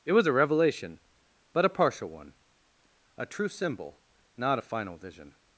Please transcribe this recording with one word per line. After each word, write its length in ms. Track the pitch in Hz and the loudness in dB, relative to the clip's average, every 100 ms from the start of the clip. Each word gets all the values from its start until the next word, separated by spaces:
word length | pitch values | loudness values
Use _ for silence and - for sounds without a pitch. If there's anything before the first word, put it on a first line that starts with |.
It 100 | - | 4
was 120 | 208 | 4
a 60 | 170 | 6
revelation, 680 | 127 147 156 165 - 87 82 _ _ _ _ _ | 4 4 4 2 0 -12 -16 _ _ _ _ _
but 100 | 160 | 0
a 60 | 185 | 0
partial 400 | - 156 - 92 | 2 0 0 -12
one; 240 | 80 73 _ _ _ _ _ _ _ _ - | -12 -18 _ _ _ _ _ _ _ _ -12
a 100 | - | -10
true 200 | - 208 | -4 -6
symbol, 520 | - 180 113 76 - _ _ _ | -4 -6 -6 -10 -16 _ _ _
not 220 | - 127 | -4 -2
a 60 | 131 | -2
final 360 | - 113 98 82 | -2 -6 -6 -10
vision. 380 | 92 85 73 _ _ | -16 -16 -20 _ _